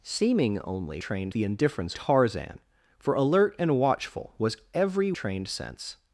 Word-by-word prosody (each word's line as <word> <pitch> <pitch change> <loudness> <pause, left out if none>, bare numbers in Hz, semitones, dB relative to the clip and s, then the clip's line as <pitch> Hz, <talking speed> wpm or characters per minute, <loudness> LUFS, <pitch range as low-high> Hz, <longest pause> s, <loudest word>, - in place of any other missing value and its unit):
Seeming 210 - +2
only 90 -5 -7
trained 95 -2 -5
the 110 +2 -1
indifference 105 -3 -1
Tarzan, 130 -6 +1 0.4
for 140 - 0
alert 180 +10 +4
and 160 -6 +2
watchful 130 0 0
was 110 0 -1 0.2
every 195 +1 +1
trained 95 - -5
sense. 95 - -8
125 Hz, 135 wpm, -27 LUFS, -, 0.4 s, alert